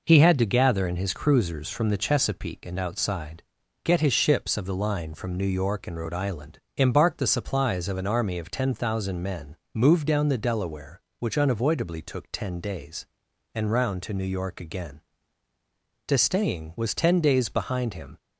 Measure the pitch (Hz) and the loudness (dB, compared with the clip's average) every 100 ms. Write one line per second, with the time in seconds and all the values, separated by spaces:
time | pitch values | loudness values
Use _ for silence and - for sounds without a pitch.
0 | - 160 165 147 110 120 131 98 92 90 | 8 8 8 6 2 4 4 2 0 0
1 | 95 - - 139 87 78 76 - 110 104 | -4 -2 2 2 2 -4 -8 -2 0 0
2 | - 143 - 98 - - - 90 90 87 | 0 0 0 -2 -6 -6 -6 -4 -4 -2
3 | - 92 78 80 _ _ _ _ - 175 | -4 -4 -6 -12 _ _ _ _ 0 2
4 | 147 - - 139 - - 95 95 107 95 | 4 2 2 2 0 -4 -2 -2 0 -2
5 | 82 80 92 90 98 92 95 104 - 82 | -4 -6 -4 -2 0 0 0 -2 -6 -6
6 | 80 87 98 82 71 - _ - 131 123 | -4 -4 -4 -6 -10 -16 _ 2 4 4
7 | 170 - 123 127 - 135 131 92 87 92 | 2 0 -2 -2 -2 -2 0 0 -2 -2
8 | 95 117 107 87 80 - 135 127 117 113 | 0 0 0 -2 -6 -2 -2 -2 -2 -2
9 | 98 90 92 90 71 76 _ 110 127 170 | -2 -2 -4 -6 -10 -18 _ 2 4 4
10 | 147 147 147 127 117 113 90 76 78 - | 2 0 0 0 0 -2 -4 -6 -12 -18
11 | _ _ 117 147 143 110 131 156 90 82 | _ _ -4 0 0 2 0 0 -4 -6
12 | - 92 - - 101 87 101 92 71 - | -8 -12 -10 -8 -4 -4 -4 -8 -10 -14
13 | - _ _ _ _ 113 107 117 120 90 | -16 _ _ _ _ -4 0 0 0 -2
14 | - 98 95 92 92 - 80 95 82 73 | -4 -2 -2 -2 -4 -8 -8 -6 -8 -12
15 | _ _ _ _ _ _ _ _ _ _ | _ _ _ _ _ _ _ _ _ _
16 | - 139 - 196 190 87 80 85 113 - | -2 0 2 2 0 -2 -6 -4 -4 2
17 | 170 180 151 131 120 110 - 127 120 92 | 2 4 4 2 2 -2 -2 -2 -2 -4
18 | 71 76 _ | -12 -16 _